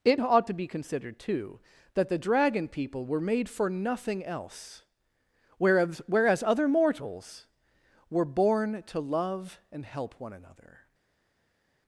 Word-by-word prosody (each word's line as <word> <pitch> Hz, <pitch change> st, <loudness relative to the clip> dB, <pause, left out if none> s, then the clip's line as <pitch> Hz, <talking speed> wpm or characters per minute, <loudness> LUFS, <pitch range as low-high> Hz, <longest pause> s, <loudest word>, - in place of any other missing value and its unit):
It 260 Hz, +2 st, +5 dB
ought 235 Hz, -2 st, +5 dB
to 205 Hz, -, -4 dB
be 180 Hz, -1 st, -6 dB
considered, 145 Hz, -7 st, -7 dB
too, -, -, -5 dB, 0.3 s
that 190 Hz, -2 st, +2 dB
the 175 Hz, -2 st, 0 dB
dragon 220 Hz, -, +2 dB
people 135 Hz, -4 st, -7 dB
were 155 Hz, +4 st, -1 dB
made 220 Hz, +6 st, 0 dB
for 220 Hz, -4 st, -1 dB
nothing 215 Hz, +1 st, -3 dB
else; 170 Hz, -2 st, -10 dB, 0.7 s
whereas 180 Hz, -3 st, +3 dB
whereas 205 Hz, -1 st, +4 dB
other 230 Hz, +7 st, +3 dB
mortals 315 Hz, 0 st, 0 dB, 0.6 s
were 170 Hz, +1 st, +1 dB
born 215 Hz, +6 st, +2 dB
to 165 Hz, -, -5 dB
love 180 Hz, +5 st, -4 dB
and 145 Hz, -3 st, -11 dB
help 120 Hz, +1 st, -9 dB
one 115 Hz, -5 st, -11 dB
another. 90 Hz, -2 st, -24 dB
185 Hz, 135 wpm, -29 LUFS, 155-220 Hz, 0.7 s, It